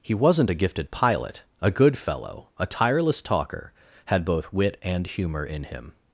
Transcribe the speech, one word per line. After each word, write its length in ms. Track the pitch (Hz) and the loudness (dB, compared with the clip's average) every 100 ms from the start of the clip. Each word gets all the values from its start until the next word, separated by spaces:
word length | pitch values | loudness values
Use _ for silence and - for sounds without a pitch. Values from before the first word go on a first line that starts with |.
He 120 | - | -2
wasn't 380 | 104 143 165 113 | 4 4 4 2
a 40 | |
gifted 380 | 85 92 - 73 | 2 0 -2 -8
pilot, 520 | - 123 85 57 - _ _ | 0 0 2 -4 -12 _ _
a 100 | 101 | 0
good 260 | 92 139 127 | 6 4 4
fellow, 520 | - 65 57 - - - | -6 -6 -8 -14 -18 -8
a 80 | 92 | -6
tireless 560 | - 117 147 165 - | 0 2 2 0 -2
talker, 520 | - 87 71 80 - _ - - - | 0 -2 -2 -8 -12 _ -20 -20 -2
had 200 | 95 85 | 0 2
both 280 | 82 - | 0 0
wit 240 | 92 98 - | 0 0 0
and 240 | 92 90 90 | -4 -2 -2
humor 400 | - 90 76 73 | -4 -2 -4 -6
in 180 | 76 | -8
him. 300 | 71 64 60 _ _ | -8 -12 -14 _ _